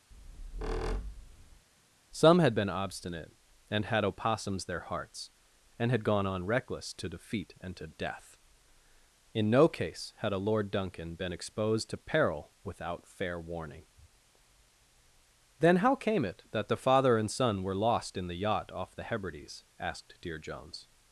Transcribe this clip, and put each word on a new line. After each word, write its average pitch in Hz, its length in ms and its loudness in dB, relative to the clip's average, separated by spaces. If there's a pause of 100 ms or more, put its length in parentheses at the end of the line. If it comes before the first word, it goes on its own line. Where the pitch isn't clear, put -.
(2250)
Some 170 260 8
had 131 140 6
been 101 140 2
obstinate, 90 640 -6 (380)
and 104 160 0
had 107 180 2
opossums 101 640 -2
their 85 160 -6
hearts, - 480 -10 (480)
and 117 120 2
had 113 140 0
gone 104 220 2
on 92 180 -2
reckless 95 480 -2
to - 160 -8
defeat 87 500 -6
and 92 180 -10
to 85 100 -10
death. - 500 -10 (960)
In 110 160 2
no 131 180 8
case - 520 -4
had 110 120 -2
a 98 80 0
Lord 104 320 0
Duncan 87 440 -4
been 90 180 -6
exposed 110 560 -2
to - 80 -8
peril 98 560 -2 (120)
without 85 440 -8
fair 87 320 -6
warning." 82 460 -10 (1700)
"Then 170 160 8
how 240 180 6
came 214 320 0
it - 240 -8
that 107 180 -2
the 113 80 2
father 131 400 6
and 110 140 0
son 107 320 0
were 95 120 -2
lost 104 440 0
in 90 80 -4
the 87 100 -6
yacht 92 360 -2
off 90 220 -8
the 80 100 -10
Hebrides?" 87 600 -8 (160)
asked - 400 -8
Dear 80 180 -8
Jones. 76 500 -14 (240)